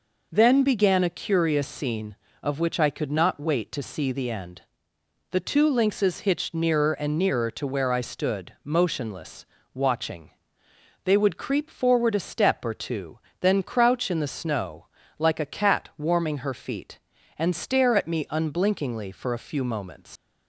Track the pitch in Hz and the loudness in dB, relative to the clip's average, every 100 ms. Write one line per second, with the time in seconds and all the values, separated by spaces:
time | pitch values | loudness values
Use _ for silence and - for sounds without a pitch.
0 | _ _ _ 165 233 269 269 214 196 190 | _ _ _ 4 6 6 4 4 4 4
1 | 175 - - 190 165 147 139 - 135 110 | 2 -2 0 2 4 2 -2 -4 -4 -4
2 | 107 104 _ _ - 143 165 - 151 - | -6 -12 _ _ -6 -2 -2 2 0 0
3 | 139 151 175 - 147 139 101 - - - | -2 2 0 0 -2 -2 -2 -8 -6 -2
4 | 139 127 123 107 87 92 _ _ _ _ | -2 -2 -4 -4 -8 -14 _ _ _ _
5 | _ _ _ 190 - 285 302 247 214 - | _ _ _ -4 0 2 4 4 0 2
6 | 190 - 202 175 - 165 165 156 151 156 | -2 0 -2 -2 -2 0 2 2 2 0
7 | 147 151 190 127 117 - 139 135 131 123 | -2 0 2 2 -2 -2 -4 0 0 0
8 | 120 - 139 101 92 - 139 160 175 - | -2 -4 -2 -2 -8 -14 -2 0 2 -2
9 | 113 92 80 - - _ _ 127 135 120 | -6 -8 -12 -18 -20 _ _ -2 0 0
10 | - 87 80 _ _ _ _ _ _ _ | -6 -12 -14 _ _ _ _ _ _ _
11 | - 202 208 - - 277 294 - 247 247 | 0 4 2 0 -2 -2 -2 -2 2 4
12 | 233 196 - - 190 - 120 113 - 113 | 2 0 -4 2 2 2 -6 -6 -4 -4
13 | 85 - _ _ 180 196 - - 240 247 | -6 -16 _ _ 2 2 0 2 4 2
14 | - 165 147 - 165 143 92 78 _ _ | -2 -2 -2 -4 -2 -2 -2 -8 _ _
15 | _ _ 160 160 147 - 208 123 - - | _ _ 0 0 -6 0 2 2 -2 -6
16 | 151 175 165 147 139 127 - 104 - - | 0 0 0 -2 -4 -6 -6 -8 -8 -20
17 | _ _ _ - 165 170 - 262 254 214 | _ _ _ -2 -2 -2 -2 2 4 2
18 | - 165 - 156 160 165 202 202 135 113 | 0 -4 -2 -2 -2 0 0 0 -2 -4
19 | 101 - 131 120 - 143 127 110 92 71 | -6 -6 -4 -4 -4 -4 -2 -2 -6 -14
20 | - - _ _ | -20 -20 _ _